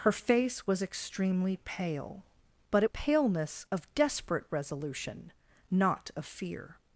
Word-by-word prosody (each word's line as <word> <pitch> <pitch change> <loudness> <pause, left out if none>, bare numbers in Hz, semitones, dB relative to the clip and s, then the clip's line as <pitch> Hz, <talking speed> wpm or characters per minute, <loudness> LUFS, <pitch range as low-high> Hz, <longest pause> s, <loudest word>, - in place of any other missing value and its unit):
Her 215 - +6
face 245 +3 +2
was 195 -1 +2
extremely 190 -1 0
pale, 175 +2 -5 0.5
but 205 - +6
it 220 - +5
paleness 225 - +2
of 185 -6 -3
desperate 290 - +2
resolution, 145 -2 -5 0.4
not 185 0 +3
of - - -7
fear. - - -9
190 Hz, 120 wpm, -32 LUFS, 165-215 Hz, 0.5 s, Her